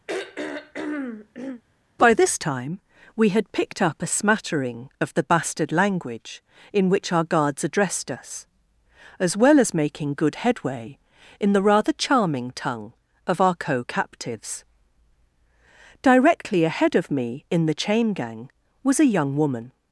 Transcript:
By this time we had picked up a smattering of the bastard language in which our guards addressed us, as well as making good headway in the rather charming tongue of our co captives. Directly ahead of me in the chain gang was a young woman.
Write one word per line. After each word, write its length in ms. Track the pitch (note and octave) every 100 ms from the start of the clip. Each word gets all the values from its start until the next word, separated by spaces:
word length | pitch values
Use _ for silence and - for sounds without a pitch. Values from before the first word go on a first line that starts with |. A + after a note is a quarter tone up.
| - E4+ - - D4+ D4 D4+ - D4+ D4 B3+ G#3+ G#3 A#3+ C4 A#3+ _ _ _ -
By 140 | A#3+
this 260 | A3+ F#4 -
time 420 | D#3+ C3 C3 F#3 _ _ - -
we 140 | A3
had 200 | G#3 G#3+
picked 320 | - - -
up 200 | G3+ -
a 40 | F3
smattering 800 | - G#3 A3 - D#3+ B2+ A#2+ B2+ _
of 120 | -
the 100 | -
bastard 480 | D#3+ E3+ - - D#3
language 720 | D#3 G3+ F#3 C3 A2+ - - _ _ -
in 180 | G3+ F#3+
which 220 | F#3+ -
our 120 | E3+
guards 400 | E3 E3+ D3 C#3+
addressed 480 | E3 - F#3+ - -
us, 340 | B2 - - - _ _ _ _ _ - -
as 180 | F#3 G3+
well 220 | B3+ D4+
as 160 | A3
making 400 | E3 D3 - C#3+
good 220 | C#3+ D3+ -
headway 640 | A#3+ A#3+ C3+ B2+ A2+ - _ _ - -
in 140 | G3+
the 80 | G3+
rather 300 | G3+ G#3 G#3+
charming 600 | - - C4+ F#3 C3+ B2
tongue 400 | - D3 A#2 G#2+ _ _ _ -
of 140 | F3+
our 160 | F#3 F3
co 260 | - C3
captives. 800 | A#2+ - - - C3+ A2+ - - _ _ _ _ _ _ _ _ _ _ _ _ - _
Directly 600 | C4+ B3+ C#4+ - - F#3
ahead 320 | D#3+ - D#4+
of 160 | G3+ -
me 340 | C#3 A#2+ C3 _
in 160 | F3 D#3
the 80 |
chain 380 | D3+ - A3 A3+
gang 400 | F#3+ A#2 A2+ B2 _ _ _
was 160 | C4 C#4
a 140 | D4
young 220 | F#3+ C#3 C#3
woman. 360 | D3+ A#2+ A#2+ _ _